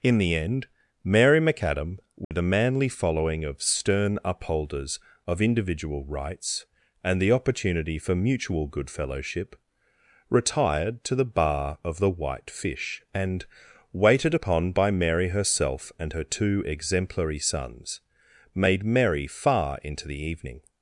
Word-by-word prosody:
In 125 Hz, -2 st, +5 dB
the 90 Hz, -5 st, +3 dB
end 115 Hz, +12 st, -2 dB, 0.4 s
Mary 120 Hz, +11 st, +8 dB
McAdam, 90 Hz, -, 0 dB, 0.2 s
with -, -, -11 dB
a 85 Hz, 0 st, +1 dB
manly 125 Hz, +8 st, +3 dB
following 80 Hz, -8 st, -1 dB
of 70 Hz, -2 st, -7 dB
stern 100 Hz, 0 st, +2 dB
upholders 80 Hz, -6 st, -4 dB, 0.3 s
of 85 Hz, +2 st, -2 dB
individual 85 Hz, -11 st, 0 dB
rights 75 Hz, +1 st, -5 dB, 0.4 s
and 95 Hz, 0 st, +1 dB
the 95 Hz, +4 st, +4 dB
opportunity 95 Hz, -, +1 dB
for 90 Hz, +4 st, -1 dB
mutual 95 Hz, -, 0 dB
good -, -, -7 dB
fellowship, 65 Hz, -2 st, -6 dB, 0.7 s
retired 85 Hz, +11 st, +2 dB
to 130 Hz, -, -1 dB
the 135 Hz, 0 st, +3 dB
bar 75 Hz, -, 0 dB
of 85 Hz, 0 st, -5 dB
the 100 Hz, -1 st, +4 dB
White 70 Hz, -8 st, -5 dB
Fish -, -, -5 dB
and, 95 Hz, -1 st, -3 dB, 0.5 s
waited 130 Hz, -, +5 dB
upon 90 Hz, -, +1 dB
by 100 Hz, +2 st, +4 dB
Mary 90 Hz, -1 st, +2 dB
herself 95 Hz, -9 st, +1 dB
and 75 Hz, -2 st, -7 dB
her 80 Hz, -1 st, -5 dB
two 100 Hz, -2 st, 0 dB
exemplary 80 Hz, -1 st, -2 dB
sons, 60 Hz, -5 st, -3 dB, 0.6 s
made 95 Hz, +1 st, +3 dB
merry 115 Hz, -, +3 dB
far 70 Hz, 0 st, +1 dB
into 75 Hz, -1 st, -9 dB
the 70 Hz, 0 st, -8 dB
evening. 75 Hz, -5 st, -8 dB
90 Hz, 135 wpm, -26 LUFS, 75-105 Hz, 0.7 s, Mary